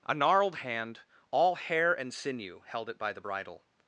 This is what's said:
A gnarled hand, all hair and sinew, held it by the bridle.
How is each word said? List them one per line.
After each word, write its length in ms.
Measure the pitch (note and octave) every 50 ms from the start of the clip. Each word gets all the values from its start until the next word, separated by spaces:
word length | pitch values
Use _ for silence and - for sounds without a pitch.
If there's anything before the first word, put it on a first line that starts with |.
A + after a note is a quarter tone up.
| _
A 100 | - C#3
gnarled 440 | D3+ C#3+ D#3 F#3 G3 G3+ G3 E3
hand, 440 | - - B2+ A#2 A2+ A2+ A2+ A2+ - - _ _ _ _ _
all 260 | - C#3 E3 F#3 F3
hair 380 | - - - E3+ D#3+ E3 E3+ F3
and 200 | - C3 B2+ -
sinew, 480 | - - C#3+ B2+ A#2+ G2+ F2+ E2+ - -
held 240 | - - A#2 A2+ A#2
it 80 | A2
by 160 | _ A2 G#2 G2
the 80 | G2+
bridle. 460 | F2+ G2+ F#2+ G2 F#2+ F#2 F2 F2 _ _ _ _ _